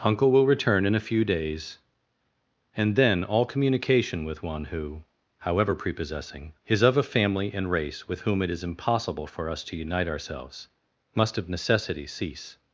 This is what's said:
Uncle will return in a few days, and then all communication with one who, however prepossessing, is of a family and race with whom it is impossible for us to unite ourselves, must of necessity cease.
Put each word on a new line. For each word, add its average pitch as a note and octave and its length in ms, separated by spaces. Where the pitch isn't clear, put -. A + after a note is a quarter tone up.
Uncle C3 280
will C3+ 160
return A2+ 380
in G#2 100
a A2 40
few A2 240
days, D#2+ 540
and G#2+ 220
then G#2+ 260
all G#2+ 220
communication B2+ 800
with D#2 180
one D#2 240
who, D#2 380
however G2 360
prepossessing, D2 800
is G#2+ 160
of B2+ 140
a C#3 80
family G2+ 480
and F#2+ 180
race D#2 380
with F2+ 140
whom G2 200
it F2 80
is E2+ 140
impossible F2 640
for D#2+ 240
us D#2 120
to - 140
unite E2 320
ourselves, C#2+ 640
must A2 220
of F2 140
necessity F2+ 560
cease. - 500